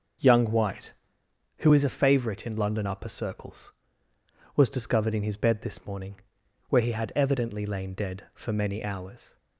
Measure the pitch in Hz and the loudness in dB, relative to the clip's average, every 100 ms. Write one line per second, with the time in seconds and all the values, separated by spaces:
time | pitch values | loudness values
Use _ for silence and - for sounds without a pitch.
0 | _ _ 131 120 113 113 104 - - _ | _ _ 6 6 4 0 0 -4 -16 _
1 | _ _ _ _ _ _ 156 147 139 - | _ _ _ _ _ _ 4 4 2 0
2 | 139 139 117 101 117 107 104 107 101 98 | 2 4 0 -6 -6 -2 -2 0 -4 -4
3 | 98 - 104 - - - - _ _ _ | -8 -6 -6 -6 -14 -16 -18 _ _ _
4 | _ _ _ _ - - 135 123 - 113 | _ _ _ _ -4 2 4 2 2 2
5 | 107 107 104 98 117 113 110 - - 98 | 2 -2 -2 0 0 0 -4 -8 -8 -8
6 | 95 98 _ _ _ _ _ 127 117 110 | -10 -14 _ _ _ _ _ 0 2 -4
7 | 110 147 139 127 117 104 104 98 95 95 | -2 0 0 0 -2 -4 -4 -4 -6 -6
8 | 98 92 - - - 107 104 98 104 98 | -6 -6 -14 -10 -4 -2 -2 -2 -6 -6
9 | 92 117 - _ _ | -10 -14 -20 _ _